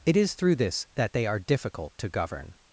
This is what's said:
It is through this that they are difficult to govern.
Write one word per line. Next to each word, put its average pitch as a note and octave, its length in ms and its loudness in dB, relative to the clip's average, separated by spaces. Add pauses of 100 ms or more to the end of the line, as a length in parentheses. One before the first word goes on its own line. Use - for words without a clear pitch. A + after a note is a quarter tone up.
It E3 140 4
is G3+ 160 2
through F3+ 220 4
this A2+ 400 -2
that A#2 200 -2
they A#2+ 140 0
are G#2 140 -2
difficult A#2 580 -2
to A2 80 -6
govern. - 480 -6 (180)